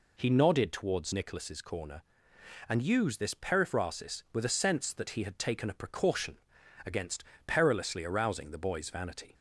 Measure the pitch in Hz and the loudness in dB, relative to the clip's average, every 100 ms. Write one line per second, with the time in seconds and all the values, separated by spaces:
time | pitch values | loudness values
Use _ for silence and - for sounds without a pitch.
0 | _ - 123 127 156 143 107 - 98 92 | _ -2 4 8 8 6 2 0 0 0
1 | - 98 - - - 95 - 85 76 87 | 0 -2 -2 -8 -8 -10 -8 -8 -8 -12
2 | _ _ _ - - - - 117 139 254 | _ _ _ -20 -20 -18 -2 0 2 2
3 | 185 107 104 - - 190 180 120 87 - | 2 0 -4 -4 0 2 4 2 0 -4
4 | - - _ 117 120 - 196 170 - - | -10 -12 _ -2 0 2 2 2 -2 -6
5 | - - 101 - - 117 110 - - - | -4 -4 -4 -4 -4 -2 -4 -6 -10 2
6 | 190 - - - _ - - - - 98 | 2 2 -6 -10 _ -20 -20 -14 -6 -4
7 | 87 - - - - - 160 107 - 85 | -4 -10 -12 -16 0 4 4 4 0 -4
8 | 85 98 113 92 76 80 95 85 - 87 | -2 0 0 -2 -6 -4 -2 -2 -6 -6
9 | 90 - - - | -6 -8 -16 -20